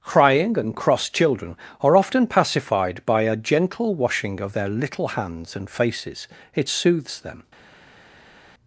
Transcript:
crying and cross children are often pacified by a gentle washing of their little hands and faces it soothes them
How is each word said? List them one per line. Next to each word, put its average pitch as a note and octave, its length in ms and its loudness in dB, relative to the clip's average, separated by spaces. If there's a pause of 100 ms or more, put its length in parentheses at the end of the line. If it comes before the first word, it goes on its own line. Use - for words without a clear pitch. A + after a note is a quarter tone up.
crying D#3 540 4
and A2 180 -4
cross - 340 0
children B2 460 -2 (240)
are C#3+ 160 4
often A3 320 4
pacified G2 800 0
by A2 180 4
a A2 120 2
gentle F3+ 580 0
washing A2 460 -2
of G2 140 -8
their G2+ 180 -2
little C3+ 400 -4
hands E2+ 460 -8
and G2 140 -8
faces - 580 -4 (280)
it D3 140 -2
soothes - 540 0
them - 240 -16 (1200)